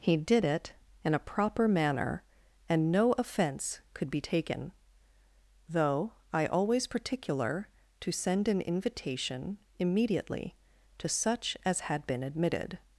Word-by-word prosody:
He 170 -3 +5
did 230 +10 +4
it 155 +2 0 0.3
in 155 - +3
a 150 - +3
proper 215 +6 +1
manner, 155 - +2 0.4
and 165 -1 +3
no 220 +7 +6
offence 210 - -1
could - - -4
be 150 - -1
taken, 160 +2 -2 1.0
though 160 - +1 0.2
I 155 -1 +3
always 230 - +2
particular 210 - -2 0.3
to - - -4
send 190 +5 +1
an 195 -4 +3
invitation 170 - -3 0.2
immediately 190 +6 0 0.4
to - - -3
such 230 +1 +1
as 185 -1 +2
had 150 -1 -3
been 130 -1 -2
admitted. 165 +5 -2
175 Hz, 130 wpm, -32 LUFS, 150-215 Hz, 1.0 s, no